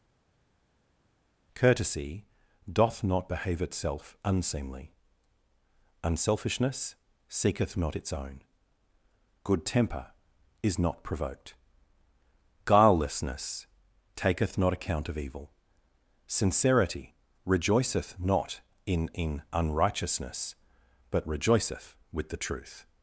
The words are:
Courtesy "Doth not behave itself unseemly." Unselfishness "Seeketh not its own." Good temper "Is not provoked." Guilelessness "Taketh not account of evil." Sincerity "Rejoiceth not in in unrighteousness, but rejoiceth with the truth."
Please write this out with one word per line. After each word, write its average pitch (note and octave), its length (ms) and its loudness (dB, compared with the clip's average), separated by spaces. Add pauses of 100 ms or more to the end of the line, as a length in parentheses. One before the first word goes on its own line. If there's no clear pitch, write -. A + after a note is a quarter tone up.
(1500)
Courtesy F#2 680 2 (460)
"Doth G#2+ 320 2
not F#2 260 0
behave F2 340 -4
itself - 640 -6
unseemly." C#2+ 680 -4 (1120)
Unselfishness G#2+ 880 -2 (320)
"Seeketh - 480 -2
not E2 220 -2
its - 160 -8
own." C2+ 300 -10 (1000)
Good F#2+ 220 0
temper G2+ 480 0 (500)
"Is G2 160 0
not F2 240 0
provoked." D2 520 -8 (1080)
Guilelessness F2 1000 4 (480)
"Taketh - 420 0
not F#2 160 4
account D#2 360 -4
of D2+ 80 -8
evil." C#2+ 340 -10 (760)
Sincerity G2 880 2 (300)
"Rejoiceth F#2+ 760 2
not F#2 400 0 (260)
in E2 260 0
in D#2 380 -4
unrighteousness, E2 1040 -2 (560)
but F2+ 160 0
rejoiceth D#2 680 0 (160)
with D#2 160 -4
the - 80 -6
truth." - 480 -10 (180)